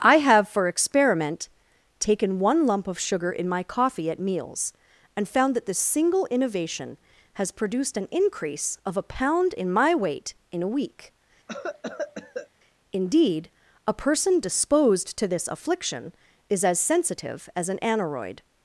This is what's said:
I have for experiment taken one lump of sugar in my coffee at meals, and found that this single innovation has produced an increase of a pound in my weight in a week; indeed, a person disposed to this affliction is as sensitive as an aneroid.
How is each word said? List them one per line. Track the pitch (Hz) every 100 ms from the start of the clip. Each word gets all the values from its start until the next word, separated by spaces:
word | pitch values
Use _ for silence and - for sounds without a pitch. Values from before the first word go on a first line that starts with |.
I | 220 302
have | 277 220 202
for | 208 180
experiment | - - 277 269 170 151 160 - _ _ _ _ _
taken | - 214 202 190
one | 196 320
lump | 277 202 190
of | 175
sugar | - 190 175
in | - 175
my | 180
coffee | 180 - 254 - 160
at | -
meals, | 190 180 - - - _ _ _ _
and | - 208
found | 269 262
that | 233 -
this | 180
single | - 294 339 381 -
innovation | 247 262 196 160 - 127 - _ _ _
has | - 190
produced | - 208 247 277 214
an | 196
increase | 320 392 - 151 143 - -
of | - 180
a |
pound | - - 269 339 370
in | - 185
my | 190 285
weight | 339 185 143 - - _
in | 175
a | 180
week; | 269 226 - - _ _ _ - - - - - - 587 - - - - _ _ _ _
indeed, | 190 185 302 269 160 165 _ _ _ -
a |
person | 214 277 302 392 359
disposed | 180 - - 294 277 190 - -
to | 196
this | 175 -
affliction | - 294 359 - 127 120 _ _ _ _
is | 196 185
as | 175
sensitive | - 330 330 175 - - - -
as | 175
an | 190
aneroid. | 226 220 170 135 95 - _ _